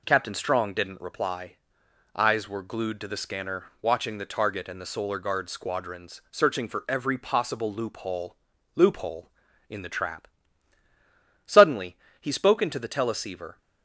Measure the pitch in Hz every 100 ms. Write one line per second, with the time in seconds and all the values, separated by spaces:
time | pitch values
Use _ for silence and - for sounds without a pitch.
0 | - 139 - 98 - 127 107 98 95 92
1 | 87 - 98 90 92 _ _ _ _ _
2 | _ - 110 107 101 101 92 117 113 107
3 | 104 101 - 95 95 92 - _ 139 120
4 | 120 104 101 - 104 95 87 92 90 107
5 | 101 98 98 95 90 - - 92 87 87
6 | 85 - _ - 147 - 113 104 - 131
7 | 127 131 - 127 123 113 110 101 113 -
8 | 95 90 90 _ _ _ _ 139 190 -
9 | 85 80 - _ _ _ _ 104 87 -
10 | 87 80 - _ _ _ _ _ _ _
11 | _ _ _ _ - 208 185 113 90 _
12 | _ _ - - 196 208 185 135 117 143
13 | 123 107 107 87 82 - _ _